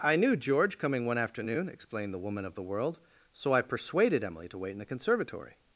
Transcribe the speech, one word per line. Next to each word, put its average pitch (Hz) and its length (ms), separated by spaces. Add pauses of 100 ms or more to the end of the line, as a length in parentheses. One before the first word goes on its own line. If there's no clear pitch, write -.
"I 151 120
knew 233 200
George 143 440
coming 135 260
one 120 140
afternoon," 117 500
explained 104 440
the 92 60
Woman 101 240
of 95 120
the 98 80
World, 107 360 (320)
"so - 220
I 127 80
persuaded 156 640
Emily 87 260
to - 80
wait 95 140
in 98 80
the 104 60
conservatory. 135 720 (180)